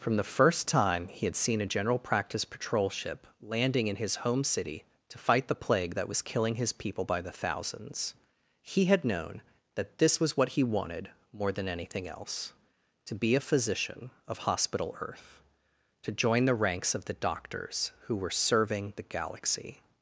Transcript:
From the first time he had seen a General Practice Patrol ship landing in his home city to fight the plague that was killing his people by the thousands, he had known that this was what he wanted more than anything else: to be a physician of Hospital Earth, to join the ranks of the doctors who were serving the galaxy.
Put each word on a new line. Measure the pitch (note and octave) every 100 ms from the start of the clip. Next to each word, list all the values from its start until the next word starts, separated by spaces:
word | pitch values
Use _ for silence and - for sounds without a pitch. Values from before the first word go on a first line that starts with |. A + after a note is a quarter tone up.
From | -
the | G#2+ -
first | - D#3+ F3 -
time | D3 G2+ F2 F2
he | - G2+
had | -
seen | - A2
a | G2+
General | G#2 G#2 B2
Practice | - G#2+ - A2 -
Patrol | - - A2+ G2
ship | - - D#2 - _
landing | G#2+ A2+ C3 B2+ A2
in | G2
his | G#2 -
home | A#2+ B2+ C3+
city | - D#2+ D#2 - _ _
to | -
fight | - B2 -
the | C3
plague | - G#2 F2+ F#2+
that | F#2
was | -
killing | - B2 A2 A2+
his | A#2
people | - G#2 -
by | F2+ F2+
the | F2
thousands, | - F2 D#2 F2 - - - - - _ _ _ _
he | - - F#3
had | G3
known | C3+ F2 D#2 - - _ _ -
that | F#2+ -
this | D#3 -
was | D#3+ -
what | B2+
he | C#3+
wanted | B2+ G#2+ E2+ E2 F#2+ - _
more | G#2 G2+
than | F#2+ F#2+
anything | E2+ E2+ G2+ F2
else: | - - - - _ _ _ _ _ -
to | G#2+
be | A2+
a | C3 -
physician | C#3+ A2+ F#2 - - B2+ - -
of | A2+ -
Hospital | F#2 - - E2+ -
Earth, | - - - - _ _ _ _ _ _
to | -
join | G#2+ A#2+ A#2 C3
the | A#2
ranks | G#2 F2 -
of | G#2 -
the | F#2
doctors | F#2+ E2 - - - - - -
who | - G#2+
were | F2+
serving | - - A2+ G#2+ G#2 G2+
the | G2+ -
galaxy. | E2+ D#2+ - - - - - _ _